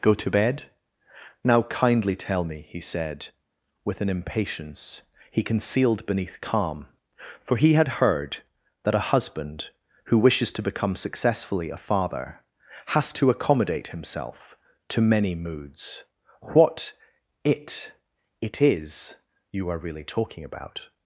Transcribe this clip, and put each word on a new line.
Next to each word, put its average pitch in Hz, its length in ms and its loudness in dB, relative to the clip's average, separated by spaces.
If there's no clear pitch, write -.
"Go 107 140 6
to - 160 -2
bed?" 110 320 2
"Now 120 180 6
kindly 113 540 2
tell 92 280 -2
me," 78 260 -8
he 87 120 -10
said, 78 460 -6
with 101 160 -4
an 101 80 0
impatience 87 960 -6
he 110 140 0
concealed 117 640 0
beneath 95 340 -4
calm, 80 460 -2
for - 120 0
he 151 200 6
had 147 260 2
heard 76 380 2
that 107 160 0
a - 120 -2
husband 78 600 -2
who 117 120 4
wishes 117 360 6
to 104 120 -6
become 98 300 -2
successfully - 760 -2
a 76 80 -8
father 85 640 -4
has 147 140 0
to - 180 2
accommodate 117 600 0
himself - 680 -10
to - 140 0
many 107 340 4
moods, 78 720 -10
"what - 540 4
it - 480 -2
it - 180 -4
is 87 580 0
you 95 180 -4
are 85 80 -4
really 80 260 -8
talking 107 400 -6
about." - 460 -14